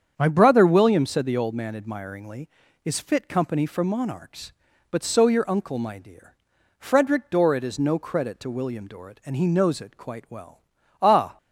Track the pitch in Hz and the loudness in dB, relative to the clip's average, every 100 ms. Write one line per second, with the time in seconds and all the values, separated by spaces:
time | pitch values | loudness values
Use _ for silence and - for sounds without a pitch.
0 | _ - 151 156 240 240 180 175 226 196 | _ -2 0 6 6 8 6 6 4 4
1 | 135 151 131 123 113 113 113 107 107 104 | 0 -2 -2 -2 -2 -4 -8 -10 -10 -10
2 | 98 98 104 113 160 _ _ _ 170 - | -10 -12 -14 -16 -16 _ _ _ -8 -8
3 | - 294 _ 190 165 156 151 - 180 220 | -4 -4 _ -4 -2 -2 -2 -4 -4 -4
4 | 240 92 - - - _ _ _ _ 170 | -6 -10 -16 -20 -20 _ _ _ _ -6
5 | - - 233 233 208 196 - 127 117 101 | -2 2 4 2 0 -4 -4 -8 -8 -10
6 | 98 85 - _ _ _ _ _ - 262 | -18 -20 -20 _ _ _ _ _ 2 2
7 | 269 285 _ 175 170 135 127 113 143 160 | 2 -2 _ 2 2 0 -4 -2 -2 -2
8 | - 170 123 98 131 123 131 117 98 98 | -4 -6 -6 -10 -10 -8 -8 -8 -14 -16
9 | 92 107 147 135 180 170 185 143 104 _ | -18 -18 -10 -2 0 2 0 -2 -12 _
10 | - 117 _ 113 85 _ _ _ _ _ | -14 -14 _ -18 -18 _ _ _ _ _
11 | 196 202 98 - _ | 4 4 2 -14 _